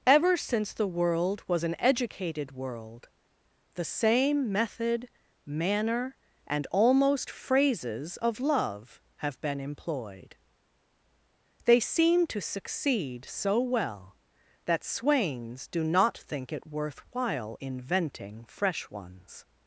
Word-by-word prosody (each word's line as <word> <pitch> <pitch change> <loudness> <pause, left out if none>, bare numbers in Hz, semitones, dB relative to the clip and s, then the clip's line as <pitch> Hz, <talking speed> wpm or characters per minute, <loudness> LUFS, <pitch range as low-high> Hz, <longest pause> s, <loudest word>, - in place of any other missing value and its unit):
Ever 310 +7 +8
since 225 -10 -1
the 215 - 0
world 175 +2 0
was 175 -2 +1
an 165 0 -1
educated 190 - 0
world, 120 -3 -9 0.7
the 175 - -3
same 255 - +3
method, 230 +3 -1 0.4
manner, 210 - -1 0.3
and 150 0 -1
almost 265 +7 +4
phrases 200 - 0
of 235 -1 -1
love 130 - -1 0.2
have 145 -3 -4
been 140 -2 -2
employed. 135 - -7 1.3
They 240 0 +8
seem 335 +5 +4
to 210 - -4
succeed 190 - -2
so 200 +3 0
well, 125 - -2 0.5
that 170 -2 0
swains 140 - 0
do 165 -2 -2
not 185 +8 +4
think 135 -4 -7
it - - -6
worth 150 -2 -6
while 145 - -3
inventing 130 - -4
fresh 190 - -2
ones. 95 -2 -13
175 Hz, 115 wpm, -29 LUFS, -, 1.3 s, Ever